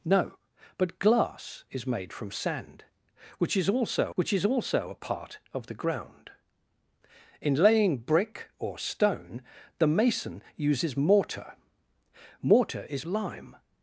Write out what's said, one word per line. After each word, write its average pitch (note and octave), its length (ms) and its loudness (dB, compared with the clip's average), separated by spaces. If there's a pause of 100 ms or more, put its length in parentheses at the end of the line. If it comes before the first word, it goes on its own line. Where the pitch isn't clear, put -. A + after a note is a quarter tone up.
No; F3 340 2 (400)
but - 180 -2
glass - 720 0
is A#2 160 -6
made G#2 260 -2
from G#2 200 -8
sand; - 540 -6 (520)
which - 180 0
is F3 140 2
also G3 460 0
which - 180 0
is F#3 140 2
also F3 440 0
a G2 60 -8
part - 440 -8 (140)
of B2 140 -6
the A2+ 60 -10
ground. C3 580 -6 (1080)
In C#3+ 160 2
laying G3 440 4
brick D#3+ 600 -2
or G2+ 180 -6
stone, B2 640 -2 (380)
the E3 80 4
mason D#3 560 0 (140)
uses D3 400 0
mortar. F3 580 0 (840)
Mortar D#3 480 2
is C#3+ 180 -6
lime. C3 500 -6 (260)